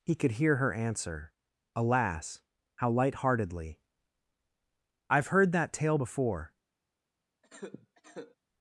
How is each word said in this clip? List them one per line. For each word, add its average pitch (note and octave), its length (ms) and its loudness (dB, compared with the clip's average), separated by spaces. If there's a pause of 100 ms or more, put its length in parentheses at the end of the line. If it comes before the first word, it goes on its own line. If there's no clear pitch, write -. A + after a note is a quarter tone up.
He E3+ 120 0
could C3+ 180 0
hear D3 220 2
her B2+ 180 0
answer F#2 580 -4 (440)
alas, A#2 680 0 (360)
how B2 120 0
lightheartedly A2+ 920 -2 (1300)
"I've C#3+ 180 4
heard F#3+ 240 4
that E3 220 -2
tale D#3 240 0
before!" A#2 580 -2 (2000)